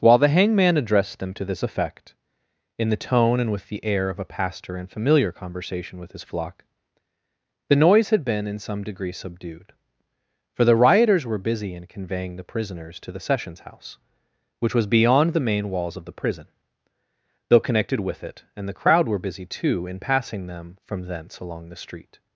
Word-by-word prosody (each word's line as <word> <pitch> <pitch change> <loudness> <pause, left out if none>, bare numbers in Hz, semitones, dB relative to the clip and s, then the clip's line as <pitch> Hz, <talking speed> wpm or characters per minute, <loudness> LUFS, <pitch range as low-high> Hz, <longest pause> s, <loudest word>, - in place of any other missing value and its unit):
While 120 +1 +9
the 145 +3 +5
hangman 185 +1 +5
addressed 105 -7 +1
them 95 0 -6
to 100 - -6
this 95 -3 -5
effect, - - -5 0.6
in 115 -1 0
the 110 - -1
tone 120 -1 +3
and 120 -3 -1
with 100 -2 -5
the 105 +1 -9
air 100 -3 0
of 95 - -7
a 95 - -6
pastor 90 -1 -6
in 90 0 -8
familiar 120 - +2
conversation 90 0 -9
with 90 - -14
his - - -11
flock, - - -8 1.0
the 145 - +7
noise 195 +9 +6
had 215 -10 +2
been 105 -3 -2
in 105 0 -5
some 105 -1 -7
degree 95 -3 -7
subdued; 90 -1 -12 0.8
for 120 - +3
the 120 0 +7
rioters 185 - +6
were 110 -2 -2
busy 105 -2 -4
in 85 0 -13
conveying 90 -1 -7
the 90 -1 -13
prisoners 90 -6 -7
to - - -12
the 95 - -10
Sessions 95 -6 -3
House, - - -16 0.6
which 115 - -2
was 115 -4 +2
beyond 125 +9 +5
the 155 -7 0
main 105 -1 -1
walls 90 -3 -4
of 95 -3 -11
the 90 - -15
prison, - - -4 1.0
though 120 - +9
connected 115 +2 0
with 95 -2 -5
it, - - -12
and 100 -1 -8
the 100 - -9
crowd 170 -4 +5
were 105 -3 -1
busy 95 0 -7
too, 90 0 -2
in 90 +1 -9
passing 115 -6 -2
them 85 +1 -13
from 100 -4 -7
thence 90 -2 -10
along 85 -1 -11
the 85 - -15
street. - - -14
100 Hz, 195 wpm, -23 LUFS, 90-120 Hz, 1.0 s, While